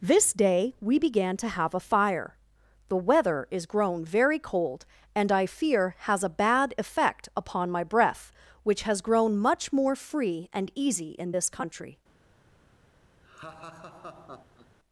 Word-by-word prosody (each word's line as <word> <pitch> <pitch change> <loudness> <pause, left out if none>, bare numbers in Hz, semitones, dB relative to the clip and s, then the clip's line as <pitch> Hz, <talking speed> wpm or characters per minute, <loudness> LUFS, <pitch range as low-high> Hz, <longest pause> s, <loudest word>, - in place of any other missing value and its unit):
This 405 - +6
day 200 +3 +2
we 235 +8 +3
began 210 - 0
to 230 - -4
have 180 -4 -2
a - - 0
fire. 200 -3 0 0.5
The 190 - 0
weather 185 - +2
is 180 -3 -5
grown 190 -4 -1
very 250 - +3
cold, 170 - -4 0.3
and 205 0 +1
I 190 -1 +4
fear, 190 - 0
has 200 -2 +1
a 195 - 0
bad 235 - +2
effect - - -1
upon 180 -2 -3
my 175 -1 -2
breath, 225 +8 +1 0.3
which 210 -3 +1
has 210 -3 -1
grown 225 0 +2
much 320 +13 +1
more 270 -1 +2
free 185 - -5
and 195 -3 -5
easy 250 - -2
in 175 +1 -7
this 180 -1 +1
country. 165 - -11
200 Hz, 140 wpm, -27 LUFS, 180-235 Hz, 0.5 s, This